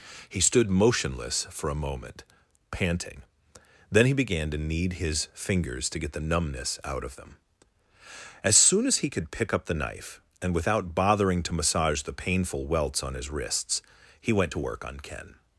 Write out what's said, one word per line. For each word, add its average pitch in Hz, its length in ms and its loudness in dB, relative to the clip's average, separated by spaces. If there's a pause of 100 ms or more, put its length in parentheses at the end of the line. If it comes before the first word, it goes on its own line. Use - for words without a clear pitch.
(260)
He - 120 -6
stood 110 300 4
motionless 71 800 2
for - 200 -6
a 73 60 -2
moment, 69 480 -6 (480)
panting. - 500 -4 (720)
Then 113 140 8
he 135 80 4
began 101 380 0
to 76 60 -2
knead 80 360 0
his 78 400 -2
fingers 80 560 -2
to 80 100 -6
get 73 140 -4
the 76 60 -8
numbness 78 640 -2
out 67 200 -6
of 65 120 -10
them. - 220 -20 (1040)
As 104 140 6
soon 220 300 6
as 254 100 2
he 147 120 0
could 85 220 -4
pick - 220 -2
up 87 120 -2
the - 80 -2
knife, 62 480 -6 (200)
and 90 140 0
without 90 400 0
bothering 95 480 4
to - 100 -4
massage 80 480 2
the - 120 -8
painful 90 520 -2
welts 73 380 0
on 67 100 -6
his 65 160 -8
wrists, - 520 -4 (380)
he - 140 0
went 98 180 2
to 85 80 -4
work 62 260 -6
on 69 140 -10
Ken. - 400 -16 (200)